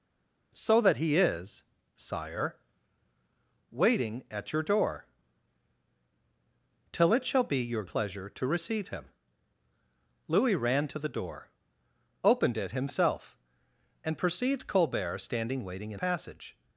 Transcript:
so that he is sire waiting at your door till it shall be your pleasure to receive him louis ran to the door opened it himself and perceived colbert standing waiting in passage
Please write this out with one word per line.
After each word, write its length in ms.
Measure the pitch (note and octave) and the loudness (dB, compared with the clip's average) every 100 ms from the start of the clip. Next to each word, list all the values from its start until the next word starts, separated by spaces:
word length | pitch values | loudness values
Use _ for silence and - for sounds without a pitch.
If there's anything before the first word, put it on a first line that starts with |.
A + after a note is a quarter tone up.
| _ _ _ _ _ | _ _ _ _ _
so 260 | - - A3 | -8 4 6
that 160 | G#3 B2 | 6 4
he 180 | D#3+ D#3 | 2 4
is 480 | E3 E2+ F#2 - _ _ _ - | 4 0 -8 -14 _ _ _ -12
sire 640 | - E2+ D#2+ E2+ D3 - _ _ _ _ _ _ _ _ _ _ _ | -6 -6 -4 -4 -4 -6 _ _ _ _ _ _ _ _ _ _ _
waiting 520 | A#2 F#3+ A3+ A2+ A2+ - | 2 2 4 0 -4 -6
at 220 | G#2+ - | -8 -4
your 100 | D#3 | -4
door 460 | D#3 G#3 A#2+ D2+ - _ _ _ _ _ _ _ _ _ _ _ _ _ _ _ _ _ _ | 0 0 0 -2 -14 _ _ _ _ _ _ _ _ _ _ _ _ _ _ _ _ _ _
till 200 | - E3+ | 2 4
it 140 | B3 - | 4 2
shall 160 | C4+ | 0
be 220 | G#3+ C3+ | 0 -2
your 200 | A#2+ A2+ F#2 | 0 -4 -2
pleasure 420 | C3 G#2 F#2+ G2 | -2 -2 -6 -10
to 220 | - C3 | -4 -2
receive 360 | E3 - A3 F#3+ | -2 -2 -4 -4
him 180 | F2+ - _ _ _ _ _ _ _ _ _ _ _ - | -10 -10 _ _ _ _ _ _ _ _ _ _ _ 0
louis 300 | E3 B3+ E3 | 2 2 2
ran 320 | A#2+ C3+ D3 | 2 0 0
to 100 | D3 | -4
the 160 | C#3+ | -4
door 360 | A#2+ F2+ D2 - _ _ _ _ _ _ _ | -4 -6 -8 -16 _ _ _ _ _ _ _
opened 320 | G3 A#3+ D3 A2+ | 2 4 2 0
it 160 | F#2+ | -2
himself 640 | C3 C#3 - E3+ F2 - _ _ _ _ _ _ _ | -4 -2 2 2 2 -10 _ _ _ _ _ _ _
and 140 | D#3+ D#3 | -6 -2
perceived 500 | F3+ - B3+ C#4 - | -2 0 -2 -2 0
colbert 520 | G3 E3 A#2 F2+ F#2+ | 2 2 0 -2 -6
standing 440 | - A#2+ A2+ C3 | -4 -4 -2 -4
waiting 300 | F#2+ F#2 G#2+ | -4 -6 -8
in 80 | G#2 | -4
passage 580 | F3+ F3 - - - _ _ | -2 -2 -6 -12 -18 _ _